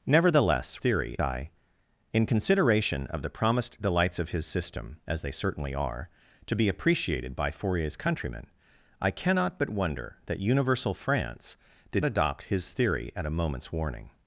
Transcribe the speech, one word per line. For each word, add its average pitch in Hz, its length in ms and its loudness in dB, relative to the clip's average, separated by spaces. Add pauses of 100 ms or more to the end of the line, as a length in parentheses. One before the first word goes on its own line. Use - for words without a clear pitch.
"Nevertheless," 139 760 4
theory 71 460 0
I, 67 300 -2 (600)
"in 110 140 4
consideration 107 800 2
of 78 140 -6
the 78 80 -4
promised 117 520 0
delights 90 380 2
of 82 120 -2
his 80 140 -2
system, 65 600 -4
as 82 160 -4
they 69 100 -4
certainly 71 420 -4
are, 67 360 -4 (360)
to 110 100 0
be 107 120 4
appreciated 71 680 -2
by 73 160 -2
Fourier's 85 460 -2
countrymen, 64 520 -4 (520)
I - 100 2
cannot 180 480 0
but 143 120 -2
wonder 78 560 -2
that 85 140 -4
universal 123 520 2
France 90 640 -4 (340)
did 90 140 2
adopt 95 400 0
his - 260 -2
theory 80 460 0
at 85 100 -4
a 76 40 -2
moment's 78 420 -2
warning. 65 380 -4 (160)